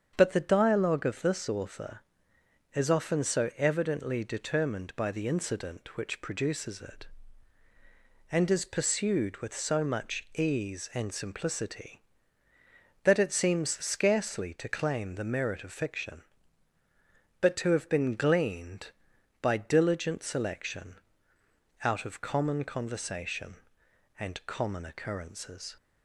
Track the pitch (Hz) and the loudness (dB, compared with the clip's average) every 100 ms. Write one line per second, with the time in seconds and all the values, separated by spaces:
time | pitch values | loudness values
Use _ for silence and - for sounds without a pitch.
0 | _ - 185 180 - 196 220 208 185 156 | _ 4 6 6 4 6 6 6 4 2
1 | 135 - 170 185 - 104 95 - 104 110 | 0 0 0 0 -2 -2 -4 -8 -12 -12
2 | _ _ _ _ _ _ _ 143 135 160 | _ _ _ _ _ _ _ -2 2 2
3 | - 156 135 - 117 - 147 156 160 143 | 2 0 2 0 0 2 2 2 0 -2
4 | 131 123 107 110 - 151 151 101 90 - | -2 -4 -2 -6 -2 0 0 -2 -6 -2
5 | 110 104 110 170 - 107 90 85 - - | -2 -2 0 -2 0 -4 -4 -10 -10 -8
6 | 110 - - 98 139 151 - 95 98 - | -6 -8 -8 -2 -2 -2 -8 -10 -14 -14
7 | - - - - - _ - - - - | -16 -16 -18 -20 -20 _ -20 -20 -20 -20
8 | - - - 160 175 185 - - - - | -20 -20 -2 2 4 2 2 -2 0 0
9 | 208 185 101 - 113 - - 156 151 117 | 2 2 2 -2 -8 -6 0 2 2 0
10 | 113 - - - 160 135 101 92 - 123 | -2 -8 -6 -2 0 0 -2 -6 -6 -4
11 | 107 - 101 95 165 - 110 - - - | -4 -4 -8 -4 -4 -4 -6 -8 -16 -18
12 | _ _ _ _ _ _ _ - _ _ | _ _ _ _ _ _ _ -20 _ _
13 | - 196 202 - 180 175 151 - - - | 6 6 6 4 2 2 0 -2 -4 2
14 | 196 214 - - 90 - 117 - 151 127 | 4 4 0 -6 -6 -6 -8 -2 0 0
15 | 98 90 107 127 123 92 92 - 160 - | -4 -4 -2 0 0 -2 -8 -6 -6 -4
16 | - 82 _ _ _ _ _ _ _ _ | -8 -12 _ _ _ _ _ _ _ _
17 | _ _ _ _ 180 180 175 165 - 151 | _ _ _ _ 2 4 4 4 4 2
18 | 135 110 147 175 131 87 85 98 - _ | 2 2 4 4 2 -4 -12 -14 -16 _
19 | _ _ _ _ 123 117 104 156 170 170 | _ _ _ _ 2 2 4 6 6 2
20 | - - - 139 107 87 - 92 92 92 | -2 -4 -4 -2 -2 -4 -8 -10 -12 -18
21 | _ _ _ _ _ _ _ _ 120 107 | _ _ _ _ _ _ _ _ -2 -2
22 | 107 - - 143 147 147 139 131 117 120 | -4 -10 -2 0 0 -2 -2 -4 -4 -6
23 | - 90 87 - 92 95 _ _ _ _ | -6 -6 -6 -8 -10 -16 _ _ _ _
24 | _ - 98 90 - - 113 92 82 - | _ -10 -8 -8 -10 -4 -2 -2 -8 -10
25 | - 98 82 95 - 92 - - _ _ | -8 -6 -8 -14 -14 -14 -14 -16 _ _